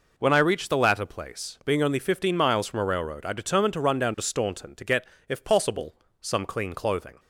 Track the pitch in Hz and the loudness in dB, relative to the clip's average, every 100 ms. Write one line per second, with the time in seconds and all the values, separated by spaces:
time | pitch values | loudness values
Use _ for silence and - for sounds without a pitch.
0 | _ _ 131 147 151 202 - 143 117 101 | _ _ 4 4 4 2 0 2 4 2
1 | 98 - 71 - - - - 147 147 135 | -4 -8 -12 -12 -14 -10 -2 2 2 0
2 | - 180 190 175 143 110 104 113 98 92 | -2 0 0 2 2 2 0 -2 0 0
3 | 80 76 92 104 - 185 214 175 139 135 | -4 -6 -8 -8 0 2 2 0 0 2
4 | 123 110 - - 104 90 71 - 104 127 | 0 -2 -4 -2 -2 -4 -14 -12 -2 -2
5 | - _ _ 135 - 214 - 98 76 _ | -2 _ _ -8 2 2 2 -4 -10 _
6 | _ _ - 107 98 117 98 85 110 92 | _ _ -4 -4 -2 -4 -6 -4 -2 -2
7 | - 62 | -6 -20